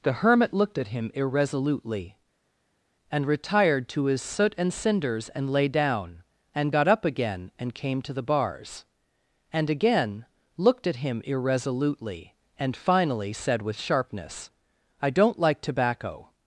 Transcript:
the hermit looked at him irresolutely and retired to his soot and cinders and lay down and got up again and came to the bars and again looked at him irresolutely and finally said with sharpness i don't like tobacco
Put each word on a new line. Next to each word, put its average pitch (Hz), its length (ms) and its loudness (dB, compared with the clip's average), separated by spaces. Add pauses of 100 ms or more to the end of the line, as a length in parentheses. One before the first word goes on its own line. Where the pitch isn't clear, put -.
the 139 100 0
hermit 233 400 4
looked 202 260 0
at 123 80 -4
him 113 260 -6
irresolutely 135 1040 -2 (920)
and 147 160 0
retired 151 640 2
to 147 140 0
his 135 180 0
soot - 340 0
and 180 160 0
cinders 147 580 -2
and 135 200 -4
lay 143 180 4
down 113 540 0 (320)
and 147 180 0
got 147 180 4
up 214 180 4
again 107 520 -2
and 123 160 -6
came 135 280 -4
to 139 120 -12
the 131 80 -4
bars 120 600 -2 (680)
and 156 180 0
again 143 560 0 (320)
looked 226 280 2
at 156 120 -2
him 123 280 -4
irresolutely 131 1080 -2 (220)
and 131 180 -4
finally 139 560 0
said 117 300 -2
with 107 160 -4
sharpness 110 720 -4 (520)
i 143 80 0
don't 196 300 4
like 156 220 2
tobacco 120 680 -2 (160)